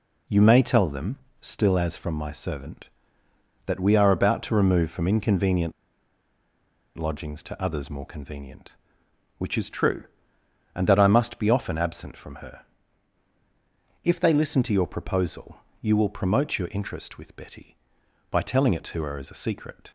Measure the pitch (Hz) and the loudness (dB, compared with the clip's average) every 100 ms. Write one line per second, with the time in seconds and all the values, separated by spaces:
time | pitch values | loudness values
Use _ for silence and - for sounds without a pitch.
0 | _ _ _ 101 107 123 131 120 87 69 | _ _ _ 6 8 6 6 2 2 -2
1 | 82 139 _ _ - - 104 90 87 - | -6 -8 _ _ -10 0 2 2 0 -4
2 | 90 78 76 - - 73 71 - - _ | -4 -4 -6 -6 -6 -6 -10 -14 -20 _
3 | _ _ _ _ _ _ - 90 95 107 | _ _ _ _ _ _ -6 0 2 6
4 | 101 92 101 113 - 110 95 90 80 - | 6 4 2 0 0 2 4 4 2 0
5 | 85 107 117 95 95 90 82 - _ _ | 0 0 2 2 2 0 -2 -6 _ _
6 | _ _ _ _ _ _ _ _ _ 82 | _ _ _ _ _ _ _ _ _ -6
7 | 78 73 76 73 - - 92 76 69 71 | -6 -4 -8 -10 -10 -6 -4 -4 -6 -8
8 | 67 73 69 71 69 65 - _ _ _ | -10 -12 -10 -10 -12 -16 -20 _ _ _
9 | _ _ _ _ 92 113 104 - 147 - | _ _ _ _ -4 -4 -4 0 -2 -2
10 | - _ _ _ _ _ _ - 92 98 | -12 _ _ _ _ _ _ -2 2 4
11 | 98 113 117 - 104 123 - 80 85 - | 6 4 2 -4 0 0 -2 -2 -4 -4
12 | 78 - - 73 65 - _ _ _ _ | -12 -14 -16 -14 -14 -18 _ _ _ _
13 | _ _ _ _ _ _ _ _ _ _ | _ _ _ _ _ _ _ _ _ _
14 | 170 170 170 147 156 139 120 98 87 - | -2 2 2 2 2 0 2 0 0 -4
15 | - 95 87 - - - _ _ 107 107 | -2 0 0 -4 -16 -20 _ _ 0 2
16 | 104 - 95 110 147 - 87 98 - 80 | 2 0 0 0 0 -4 -4 -4 -6 -8
17 | - - - - - - - _ _ _ | -10 -12 -16 -16 -16 -18 -20 _ _ _
18 | _ _ _ 90 - 127 135 82 - 85 | _ _ _ -2 0 2 2 0 -4 -6
19 | 76 71 67 - 113 104 - - - | -6 -6 -10 -6 -6 -6 -10 -18 -20